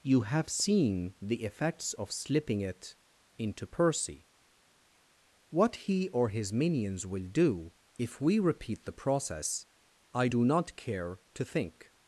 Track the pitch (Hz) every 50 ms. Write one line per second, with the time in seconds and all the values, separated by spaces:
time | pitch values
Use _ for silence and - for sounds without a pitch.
0 | - 135 135 127 110 104 139 160 151 - - - - 196 208 202 151 107 95 90
1 | 87 90 - _ 98 101 117 - 117 101 - - 151 165 165 - - - - -
2 | 104 - - - - - 131 120 117 - 110 101 98 95 90 _ - - - _
3 | _ _ _ _ _ _ _ - 117 104 - - - - - - 170 165 151 -
4 | - - 73 73 _ _ _ _ _ _ _ _ _ _ _ _ _ _ _ _
5 | _ _ _ _ _ _ _ _ _ _ 156 165 208 240 - - - - 190 185
6 | 185 185 - 123 123 110 98 113 107 95 104 120 151 175 170 131 104 98 95 90
7 | 92 92 98 95 92 92 104 151 175 156 101 85 80 85 _ _ _ _ _ -
8 | 120 117 - - 135 160 202 220 190 170 147 - - - 107 - _ - - -
9 | - 139 139 139 - - 82 78 76 - - - - _ _ _ _ _ _ _
10 | _ _ - 123 127 123 120 120 120 123 147 175 165 - - - - 123 104 92
11 | 87 87 92 - _ _ _ - 131 - - 165 110 82 _ _ - - _ _
12 | _